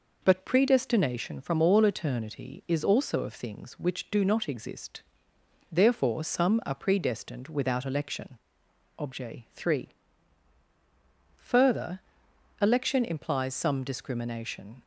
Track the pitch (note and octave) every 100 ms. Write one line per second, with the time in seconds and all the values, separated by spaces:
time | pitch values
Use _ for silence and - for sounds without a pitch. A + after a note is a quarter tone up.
0 | _ _ - F#3 - B3+ C4+ C4 - A3+
1 | C#3+ B2 - C#3 - D#3+ E3 G#3 G#3+ G3+
2 | D#3 B2 A2 - A#2 - - E3 - A3
3 | - C#3 A#2 - A#2 G2+ - - E3 F3+
4 | - G#3 G3 A3 - A#2+ - - - -
5 | _ _ _ _ _ _ _ E3 G#3+ A#3
6 | B2+ A2+ D#3 - F3 A3+ - - - G3
7 | C#3 A2+ - B2 C3+ D3+ B2+ B2 C3 C#3
8 | - - - B2+ _ _ _ _ _ -
9 | C#3+ - A#2+ A#2+ - - F3 C#3+ - _
10 | _ _ _ _ _ _ _ _ _ _
11 | _ _ _ _ - B3 C4+ D3 A#2 F#3
12 | _ _ _ _ _ _ G#3 B3 - C4
13 | A#3 D#3 - C#3 C3 - D#3+ C3+ C3 B2+
14 | - A#2+ A#2+ A#2 A2+ - G2 C3